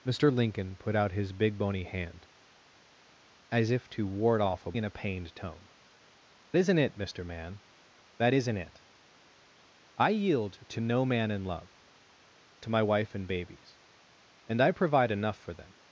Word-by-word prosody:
"Mister 130 +4 +4
Lincoln 105 -6 -1
put 105 +3 -3
out 105 -1 +3
his 100 0 -3
big 105 +1 0
bony 100 -2 -1
hand 85 -1 -8 1.2
as 115 -1 +3
if 125 0 -1
to 110 - -3
ward 110 +4 +2
off 95 -3 0
a - - -6
in 115 - -1
a 105 - -3
pained 90 -5 -7
tone: - - -12 0.9
"'Isn't 185 0 +5
it, 135 -8 +3
Mister 95 -3 -7
Man. 85 +3 -11 0.6
That 120 +2 +4
isn't 125 -5 +2
it. 90 - -11 1.1
I - - +5
yield 180 - +1
to 115 - -5
no 120 +3 +2
man 115 -4 +1
in 100 -2 -4
love 90 -4 -8 0.8
to - - -11
my 110 0 +3
wife 105 0 +2
and 95 -2 -7
babies, 90 -2 -7 0.7
and 115 +3 +1
I - - +7
provide 145 - +3
enough 105 0 -1
for - - -12
them. - - -20
105 Hz, 160 wpm, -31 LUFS, 95-120 Hz, 1.2 s, I